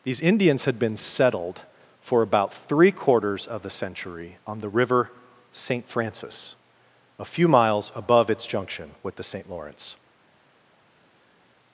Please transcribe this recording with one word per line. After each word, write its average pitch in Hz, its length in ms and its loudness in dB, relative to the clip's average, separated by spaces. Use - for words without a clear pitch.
These 127 180 -4
Indians 170 460 4
had 120 140 0
been 110 160 0
settled 98 680 -2
for 120 220 2
about 101 320 0
three 170 380 4
quarters 104 540 0
of 104 200 -10
a 95 40 -8
century 90 760 -10
on 107 140 -10
the 104 100 -8
River 120 420 2
Saint - 360 -6
Francis, - 680 -8
a - 80 -12
few 170 220 0
miles 113 480 4
above 117 340 4
its 107 160 -2
junction 87 580 -8
with 92 140 -10
the 92 80 -12
Saint 95 260 -12
Lawrence. 78 460 -14